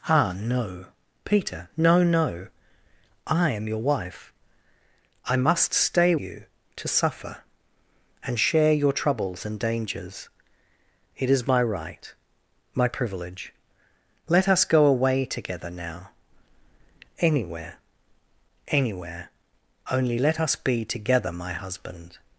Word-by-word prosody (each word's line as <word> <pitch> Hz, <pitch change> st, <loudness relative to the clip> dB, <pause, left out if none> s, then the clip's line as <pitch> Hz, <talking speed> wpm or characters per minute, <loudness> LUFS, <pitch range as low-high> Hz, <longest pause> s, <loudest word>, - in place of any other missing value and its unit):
ah 145 Hz, -, +4 dB
no, 105 Hz, -4 st, -4 dB, 0.4 s
Peter 205 Hz, -3 st, -1 dB
no 165 Hz, +2 st, +6 dB
no, 160 Hz, -, +1 dB, 0.8 s
I 165 Hz, 0 st, +2 dB
am 110 Hz, -2 st, -5 dB
your 110 Hz, 0 st, -3 dB
wife 130 Hz, -8 st, -3 dB, 0.9 s
I 125 Hz, -, +1 dB
must 130 Hz, +6 st, +3 dB
stay 175 Hz, 0 st, +4 dB
you -, -, -11 dB, 0.3 s
to -, -, -8 dB
suffer -, -, 0 dB, 0.9 s
and 120 Hz, -2 st, -3 dB
share 155 Hz, +9 st, +4 dB
your 145 Hz, -2 st, +3 dB
troubles 105 Hz, -11 st, -2 dB
and 105 Hz, -1 st, -6 dB
dangers 110 Hz, -5 st, -4 dB, 0.9 s
it 130 Hz, -1 st, -2 dB
is 135 Hz, -2 st, +2 dB
my 125 Hz, -1 st, +4 dB
right 95 Hz, -8 st, -5 dB, 0.6 s
my 125 Hz, -1 st, +2 dB
privilege. 95 Hz, -8 st, -7 dB, 0.7 s
Let 180 Hz, +3 st, +4 dB
us 190 Hz, -2 st, +6 dB
go 155 Hz, -2 st, +5 dB
away 130 Hz, -1 st, +3 dB
together, 85 Hz, -6 st, -7 dB
now 90 Hz, +2 st, -10 dB, 1.1 s
anywhere 105 Hz, -, -1 dB, 0.9 s
anywhere, 90 Hz, -, -2 dB, 0.6 s
only 125 Hz, -2 st, 0 dB
let 150 Hz, +7 st, +1 dB
us 160 Hz, -2 st, +2 dB
be 120 Hz, -3 st, -1 dB
together 120 Hz, 0 st, 0 dB
my 90 Hz, +1 st, -7 dB
husband." 90 Hz, -1 st, -10 dB
120 Hz, 115 wpm, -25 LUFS, 90-145 Hz, 1.1 s, no